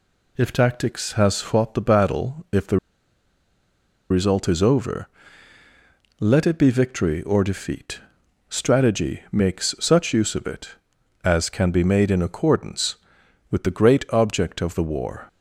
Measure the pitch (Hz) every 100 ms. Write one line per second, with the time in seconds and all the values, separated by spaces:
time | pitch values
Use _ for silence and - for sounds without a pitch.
0 | _ _ _ - 123 - 123 - 120 -
1 | - - 101 - - 110 113 - 104 107
2 | 95 73 104 151 - 98 - 95 _ _
3 | _ _ _ _ _ _ _ _ _ _
4 | _ 92 101 98 - 82 101 135 110 -
5 | - _ - - - _ _ _ _ _
6 | _ _ 104 139 170 160 139 120 123 -
7 | 87 78 - 101 95 92 - 73 - -
8 | - _ _ _ _ - - 127 127 101
9 | 73 - - 101 95 - - - - 165
10 | - 117 104 - - - - - _ _
11 | _ _ 92 85 - - 92 87 87 101
12 | 101 92 85 - 160 131 - - - -
13 | _ _ _ _ _ 95 92 - 110 139
14 | - 113 110 - 85 - 85 87 80 73
15 | 53 50 - _